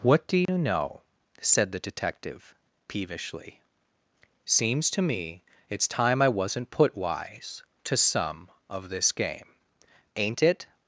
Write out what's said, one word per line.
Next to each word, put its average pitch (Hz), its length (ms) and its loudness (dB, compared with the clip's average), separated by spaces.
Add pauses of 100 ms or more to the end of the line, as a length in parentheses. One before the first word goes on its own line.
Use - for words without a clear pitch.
"What 135 260 6
do - 80 0
you 180 220 2
know?" 92 440 0 (400)
said 104 300 2
the 95 80 -4
detective - 760 -8 (320)
peevishly. 87 720 -8 (840)
"Seems 120 460 0
to 202 100 -2
me 90 420 -2 (260)
it's - 200 -2
time 127 340 2
I 135 60 6
wasn't 104 420 -2
put - 260 4
wise - 680 -6 (220)
to 131 120 0
some 82 520 0 (200)
of 95 200 -8
this 92 220 -2
game, - 360 -6 (680)
ain't 107 260 -2
it 170 260 2 (200)